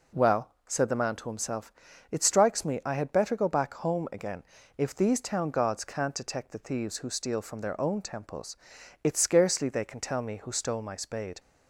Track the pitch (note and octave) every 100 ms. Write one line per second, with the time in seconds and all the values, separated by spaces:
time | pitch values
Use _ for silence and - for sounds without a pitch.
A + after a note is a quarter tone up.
0 | _ C3 A#2+ G#2+ - _ _ - B2+ A#2+
1 | A#2 A2 A#2+ A2 - A2 - _ - -
2 | _ D#3 - G3 A3 - D#3+ B2+ - C#3
3 | D3 F#3 G#3 A#3 F#3+ D3+ C3+ - E3 F3
4 | E3 G2 G#2 F#2 - - - - C#3+ -
5 | G3+ B3 - G3 D#3+ C3+ A#2 G#2+ - -
6 | C#3 C#3 B2+ C3 - A2 - B2+ A2 -
7 | B2 - B2+ A2+ - A2 G#2 - D3 G#3
8 | - A2+ G#2+ D2 - - - - - -
9 | D3+ - - E3+ F3+ - C3+ A#2+ G#2+ A#2
10 | - C3 A#2 G#2 - - - A2+ G#2+ F#2+
11 | - A2 G2+ F2+ _ _